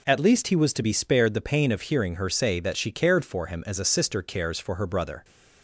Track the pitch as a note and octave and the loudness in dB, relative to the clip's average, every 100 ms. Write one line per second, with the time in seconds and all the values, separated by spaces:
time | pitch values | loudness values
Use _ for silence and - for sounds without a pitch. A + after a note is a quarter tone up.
0 | - C3+ F3 B3 - F3 D3+ - A2+ G#2 | 2 4 6 4 4 2 2 2 0 -2
1 | - C3 A2+ G#2+ - D3 C#3+ G#2+ - D3 | 2 4 4 0 -2 0 2 0 -2 -2
2 | F#2+ E2+ F#2 - B2 F2 F2+ D#2+ A2+ - | -2 -2 -4 0 0 0 -2 -4 -6 0
3 | E3+ F3+ - F#2+ E2 E2+ - G2 F#2+ - | 2 2 0 -6 -6 -8 -6 -4 -2 0
4 | - G#2 - G2 E2 E2 - F#2+ G2 F#2 | -2 -4 -6 -4 -4 -6 -8 -6 -2 -2
5 | D2+ C2+ _ _ _ _ | -4 -8 _ _ _ _